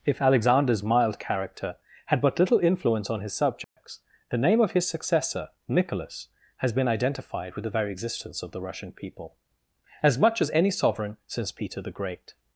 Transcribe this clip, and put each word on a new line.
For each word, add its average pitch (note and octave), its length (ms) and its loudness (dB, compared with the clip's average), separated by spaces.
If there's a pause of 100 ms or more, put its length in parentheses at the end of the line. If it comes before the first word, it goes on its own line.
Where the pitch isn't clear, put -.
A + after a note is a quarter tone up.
If - 180 0
Alexander's B2+ 600 4
mild A2+ 380 2
character F#2+ 560 -4 (320)
had C3+ 140 2
but C3+ 180 2
little F#3 200 4
influence C3 500 2
on A2 120 -4
his G2+ 140 -8
subjects, - 640 -4 (320)
the B2+ 60 0
name E3 220 4
of G#3+ 120 2
his F3 180 0
successor, - 600 -2 (180)
Nicholas, A#2 640 -2 (280)
has B2 160 -2
been B2+ 140 0
identified A2 680 -2
with G2+ 80 -6
the A2 60 -4
very G#2+ 220 -2
existence F#2+ 520 -8
of F2 100 -10
the F#2 100 -8
Russian F#2 300 -10
people, - 440 -12 (680)
as C3 160 4
much A3 240 4
as C#3+ 100 2
any F#3 200 4
sovereign G#2+ 560 0
since - 240 -6
Peter - 300 -8
the G#2 100 -8
Great. F#2+ 440 -8 (200)